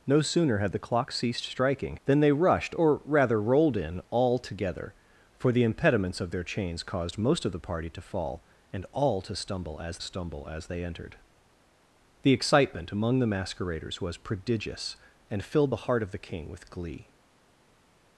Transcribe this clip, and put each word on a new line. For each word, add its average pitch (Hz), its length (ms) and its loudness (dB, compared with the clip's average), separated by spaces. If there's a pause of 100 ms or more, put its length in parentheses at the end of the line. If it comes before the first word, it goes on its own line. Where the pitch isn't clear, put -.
No 143 140 6
sooner 147 360 2
had 101 140 2
the 107 80 -4
clock 120 320 -2
ceased - 320 -4
striking, 127 600 -2
than 139 140 6
they 147 140 6
rushed, 143 420 2
or 160 300 4
rather 127 360 4
rolled 131 360 4
in, 85 320 -4
all 123 280 2
together, - 580 -6 (380)
for - 180 2
the 120 120 4
impediments 110 560 2
of 90 120 -4
their 92 120 -4
chains 85 400 -6
caused 87 340 -6
most 120 280 0
of 98 80 -2
the 87 60 -8
party 82 300 -6
to 92 120 -12
fall, 80 420 -6 (300)
and 95 180 -8
all 127 300 0
to 95 140 -10
stumble 82 440 -8
as 85 200 -8
stumble 80 460 -8
as 80 220 -10
they 87 180 -6
entered. - 320 -10 (1040)
The 135 100 8
excitement 127 580 2
among 113 280 0
the 123 80 2
masqueraders 92 760 -4
was 85 160 -4
prodigious, - 760 -4 (340)
and 101 140 -4
filled 143 300 0
the 113 140 -4
heart 117 180 0
of 95 80 -6
the - 80 -10
king 82 300 -10
with - 200 -14
glee. - 460 -10 (1040)